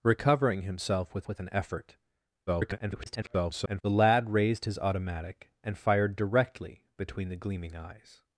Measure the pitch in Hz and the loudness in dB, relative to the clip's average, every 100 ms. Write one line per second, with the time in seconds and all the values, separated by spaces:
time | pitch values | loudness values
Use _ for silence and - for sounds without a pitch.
0 | 117 113 143 143 131 95 92 90 - 95 | 4 4 4 4 4 0 -4 -6 0 0
1 | 90 101 - 101 90 98 - 82 - _ | 0 -6 -8 -8 -2 -2 -2 -8 -8 _
2 | _ _ _ _ - 87 87 101 104 - | _ _ _ _ -2 0 0 -2 -4 -6
3 | - - - 92 87 - - 101 101 101 | -8 -8 -2 0 0 -2 -4 -2 0 6
4 | 110 117 113 104 107 113 113 101 98 95 | 6 6 2 2 2 0 -4 -2 -2 -2
5 | 92 82 85 - - _ 107 104 - 101 | -4 -6 -8 -12 -20 _ -8 -2 2 4
6 | 104 101 101 120 123 - 85 - _ - | 4 0 2 2 2 -4 -14 -14 _ -10
7 | 95 - 92 90 101 95 85 82 85 107 | -8 -6 -6 -6 -6 -6 -8 -10 -14 -16
8 | - - _ | -20 -20 _